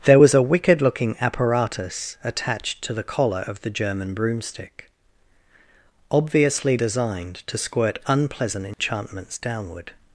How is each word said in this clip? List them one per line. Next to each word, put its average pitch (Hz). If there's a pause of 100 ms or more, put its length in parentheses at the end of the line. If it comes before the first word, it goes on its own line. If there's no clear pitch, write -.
There 139
was 143
a 135
wicked 165
looking 120
apparatus 120
attached -
to -
the 107
collar 104
of 101
the 117
German 98
broomstick, 110 (1200)
obviously 147
designed 107 (120)
to -
squirt -
unpleasant 135
enchantments 101
downward. 98 (220)